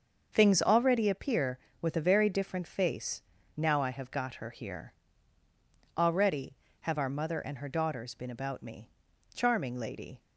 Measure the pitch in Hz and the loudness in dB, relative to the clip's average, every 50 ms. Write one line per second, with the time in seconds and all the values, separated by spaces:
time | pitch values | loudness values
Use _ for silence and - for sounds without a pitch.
0 | _ _ _ _ _ _ - - 214 208 196 170 - - 214 240 247 262 247 226 | _ _ _ _ _ _ 4 6 6 6 6 4 4 4 4 6 6 4 4 4
1 | 214 202 190 _ - 294 247 175 139 127 127 - _ _ _ _ - 165 - 165 | 2 0 0 _ -2 0 0 0 0 0 -4 -6 _ _ _ _ -4 -2 -2 2
2 | 151 175 190 208 214 208 180 196 190 - - 180 175 - - - 190 160 - 107 | 4 4 6 6 4 4 2 0 -4 -2 -6 -8 -8 -6 -2 0 0 0 0 -4
3 | - - - - _ _ _ _ _ _ _ - 156 160 151 147 135 127 127 139 | -8 -10 -10 -10 _ _ _ _ _ _ _ -2 0 0 0 0 0 -2 -4 -6
4 | 131 120 - 143 131 131 - - - 120 - - 113 98 92 82 - 120 _ _ | -10 -6 -4 -6 -6 -6 -8 -10 -12 -12 -10 -10 -10 -8 -8 -10 -12 -14 _ _
5 | _ _ _ _ _ _ _ _ _ _ _ _ _ _ _ _ _ _ _ - | _ _ _ _ _ _ _ _ _ _ _ _ _ _ _ _ _ _ _ 0
6 | 170 170 165 180 208 202 165 139 131 - - _ _ _ _ _ - - 156 147 | 0 2 2 4 2 2 2 0 -6 -8 -14 _ _ _ _ _ -4 -2 -2 0
7 | 139 131 139 143 156 160 165 160 - - 143 120 143 139 131 165 160 160 147 123 | 0 -2 -2 -2 -2 -2 -4 -4 -4 -6 -8 -6 -8 -4 -2 0 0 0 -2 -4
8 | 113 127 - _ 127 123 120 123 135 139 135 - - 120 - 87 113 _ _ _ | -8 -10 -10 _ -8 -8 -6 -6 -6 -6 -6 -6 -10 -12 -12 -12 -16 _ _ _
9 | _ _ _ _ _ _ - - - 247 240 202 143 123 123 123 117 - 113 - | _ _ _ _ _ _ -6 0 2 2 2 2 -2 -4 -4 -4 -6 -6 -6 -8
10 | 98 71 - - _ _ _ | -12 -12 -14 -18 _ _ _